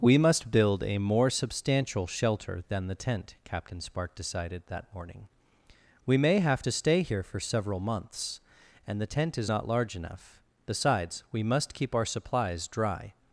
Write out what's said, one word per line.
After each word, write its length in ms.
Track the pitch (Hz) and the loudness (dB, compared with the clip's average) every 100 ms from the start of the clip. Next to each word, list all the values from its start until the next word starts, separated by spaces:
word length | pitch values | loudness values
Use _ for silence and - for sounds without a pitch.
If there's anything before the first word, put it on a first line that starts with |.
"We 160 | 120 139 | 8 8
must 320 | 160 156 117 | 8 4 4
build 340 | 113 104 98 | 6 6 4
a 140 | 98 101 | 0 0
more 320 | 101 110 127 | 2 4 4
substantial 760 | - 123 - - 135 131 107 87 | 0 -4 -4 0 0 0 -4 -4
shelter 560 | - 117 107 - 90 - | 0 0 0 -4 -10 -4
than 180 | 98 92 | -4 -4
the 80 | |
tent," 400 | 95 - 107 - - | -4 -4 -4 -6 -20
Captain 360 | - - - 87 | -8 -8 -6 -14
Spark 340 | - - 87 | -8 -6 -8
decided 480 | - 90 92 85 87 | -8 -8 -6 -6 -10
that 260 | - 87 - | -10 -12 -10
morning. 320 | 95 85 95 101 _ _ _ _ - _ _ - | -14 -14 -16 -20 _ _ _ _ -20 _ _ 2
"We 100 | 135 | 4
may 220 | 147 202 | 6 4
have 240 | 160 131 | 2 0
to 100 | 127 | -2
stay 320 | - 156 175 | -2 2 2
here 220 | 165 101 | 2 -4
for 160 | 92 101 | -4 -8
several 400 | - 117 101 95 | -2 -2 -2 -4
months, 600 | 101 107 - - - - _ - - - - | -2 -4 -6 -10 -10 -10 _ -20 -20 -18 -8
and 140 | 104 | -6
the 60 | 107 | -2
tent 300 | 147 160 139 | -2 -2 -2
is 140 | |
not 220 | 107 107 110 | -2 -2 0
large 280 | 117 113 | -2 -2
enough. 440 | 90 82 - - - _ _ | -6 -10 -12 -18 -20 _ _
Besides, 580 | - 107 143 113 85 - _ | -8 0 2 2 -2 -8 _
we 120 | 113 | -4
must 320 | 110 135 - | 0 0 -2
keep 180 | - 131 | -4 -2
our 120 | 120 | 0
supplies 600 | 113 110 - 127 104 85 - | 0 -4 -2 -2 0 -4 -6
dry." 460 | - 107 80 101 _ _ | -2 -2 -2 -10 _ _